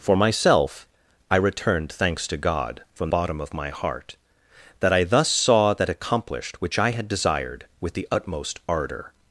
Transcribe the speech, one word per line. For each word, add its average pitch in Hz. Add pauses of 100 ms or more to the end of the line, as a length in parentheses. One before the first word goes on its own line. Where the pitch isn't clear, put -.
"For 98
myself, 107 (420)
I 95
returned 95
thanks 87
to 82
God, 76 (100)
from 80
bottom 82
of 73
my 73
heart, - (640)
that 92
I 92
thus 123
saw 104
that 90
accomplished -
which -
I 110
had 113
desired 73 (120)
with 87
the -
utmost 85
ardor. - (180)